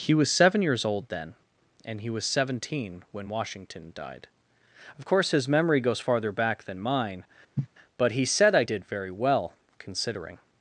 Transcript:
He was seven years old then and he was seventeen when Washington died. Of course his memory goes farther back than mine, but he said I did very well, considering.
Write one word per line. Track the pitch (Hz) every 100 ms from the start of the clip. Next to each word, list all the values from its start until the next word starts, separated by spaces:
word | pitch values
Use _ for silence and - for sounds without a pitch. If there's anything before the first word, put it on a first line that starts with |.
He | -
was | 156 143
seven | - 180 208
years | 175 120
old | 110 104 -
then | 87 80 - _ _ _ _
and | - 107
he | 113
was | 110
seventeen | - 143 135 123 - 151 104 87 -
when | 104 98
Washington | 110 107 101 90 92 82
died. | - 69 64 - _ _ _ _ - - -
Of |
course | - 190 175
his | 156 127
memory | 147 170 143
goes | 120 110
farther | - 120 107
back | 101 113 104 -
than | 92
mine, | 110 135 110 92 - _ _ - 135 _ _ -
but | 123
he | 120 127
said | - 208
I | 185
did | 117 104
very | - 101 95
well, | 92 127 127 85 _ _ _
considering. | - 95 - 101 82 87 _ _